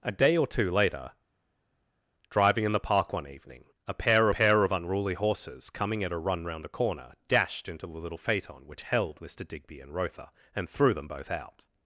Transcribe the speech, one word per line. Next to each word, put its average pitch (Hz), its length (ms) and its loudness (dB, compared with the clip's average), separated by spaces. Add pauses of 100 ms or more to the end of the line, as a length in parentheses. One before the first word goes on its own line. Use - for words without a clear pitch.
A 113 80 -2
day 135 240 4
or 156 120 4
two 101 240 0
later, 78 400 2 (1160)
driving 104 360 4
in 104 60 2
the 104 80 0
Park 98 340 2
one 82 120 -6
evening, 69 400 -18 (220)
a 98 80 -6
pair 110 340 4
pair 107 360 6
of 95 80 4
unruly 95 440 0
horses 95 560 -4
coming 104 340 -4
at 87 80 -4
a 85 60 -4
run 85 260 -2
round 80 200 -8
a 76 40 -12
corner 82 460 -4 (120)
dashed - 400 0
into 82 180 -10
the 82 140 -10
little 82 180 -8
phaeton 78 480 -4
which 73 180 -16
held 95 380 -2
Mister 85 220 -12
Digby 76 380 -12
and 69 120 -16
Rotha, 87 380 -6 (240)
and 90 160 -4
threw 131 240 2
them 73 140 -6
both 69 200 -10
out. - 360 -8 (220)